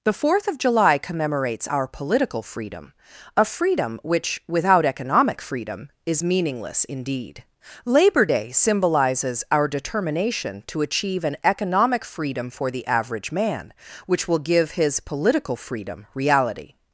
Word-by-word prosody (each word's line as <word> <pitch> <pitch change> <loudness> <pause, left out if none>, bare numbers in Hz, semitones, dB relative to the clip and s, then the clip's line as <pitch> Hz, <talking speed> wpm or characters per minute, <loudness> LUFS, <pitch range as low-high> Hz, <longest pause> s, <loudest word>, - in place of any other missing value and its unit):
The 215 - +2
Fourth 370 - +1
of 400 - -2
July 235 - +5
commemorates 145 -8 -3
our 135 -2 -1
political 180 - -1
freedom 100 - -11 0.4
a 215 - +7
freedom 335 - -1
which 170 +1 -1
without 170 0 +4
economic 135 -1 +2
freedom 130 +3 -8 0.2
is 165 0 0
meaningless 170 - -1
indeed. 130 -4 -8 0.4
Labor 275 - +5
Day 115 - -1
symbolizes 135 - +2
our 150 0 +3
determination 155 - -3
to 155 - -5
achieve 185 +4 -1
an 150 -2 -2
economic 210 +5 +2
freedom 135 -6 -6
for 130 0 -4
the 125 -2 -7
average 115 -1 -1
man 205 +5 -3 0.3
which 180 -1 0
will 165 -1 -1
give 165 -2 +3
his 150 -5 +1
political 150 - -1
freedom 105 -3 -10
reality. 135 -1 +1
150 Hz, 135 wpm, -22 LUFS, 130-195 Hz, 0.4 s, a